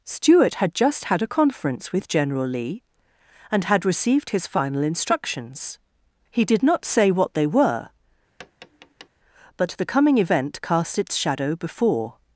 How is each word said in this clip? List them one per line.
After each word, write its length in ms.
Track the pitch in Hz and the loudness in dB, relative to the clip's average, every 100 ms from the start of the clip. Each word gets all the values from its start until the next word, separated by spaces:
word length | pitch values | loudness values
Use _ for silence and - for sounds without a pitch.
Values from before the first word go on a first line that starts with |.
Stuart 520 | - - - 349 240 | -16 -2 6 6 6
had 180 | - 185 | 2 -2
just 320 | - 196 - | 2 0 0
had 160 | - 175 | -2 -2
a 60 | 220 | 0
conference 640 | - 294 - 147 123 - | 2 2 2 -6 -6 -4
with 160 | 185 - | -6 0
General 400 | 160 143 135 131 | 0 0 -2 -2
Lee 360 | 127 120 202 _ _ _ _ _ _ - | -4 -6 -8 _ _ _ _ _ _ -4
and 140 | 208 | -2
had 200 | 175 196 | 2 2
received 460 | 190 180 233 277 - | 2 0 2 0 0
his 160 | 196 - | -6 -2
final 340 | 185 139 139 | -4 -2 -2
instructions. 960 | 151 170 - 339 - - 117 135 - - _ _ _ _ _ | -2 -4 -2 -4 -4 -10 -10 -14 -16 -18 _ _ _ _ _
He 140 | - | -2
did 180 | 226 220 | 2 2
not 220 | 269 349 | 2 0
say 260 | - - 202 | 0 2 2
what 220 | 180 - | 2 0
they 120 | - | 0
were, 440 | 151 220 254 117 - _ _ _ _ _ - _ - _ - _ - _ _ _ - _ | 0 2 2 0 -8 _ _ _ _ _ -20 _ -20 _ -20 _ -20 _ _ _ -20 _
but 180 | 180 - | -4 -4
the 80 | |
coming 320 | 185 262 294 262 | -2 2 4 2
event 440 | 175 165 139 - | 2 0 -2 -10
cast 360 | - 165 165 - | -2 -2 0 -4
its 180 | 190 | -4
shadow 400 | - 160 139 139 | -4 -2 -2 -4
before. 640 | 165 170 - 233 123 113 - _ | -4 -8 -2 0 0 -4 -12 _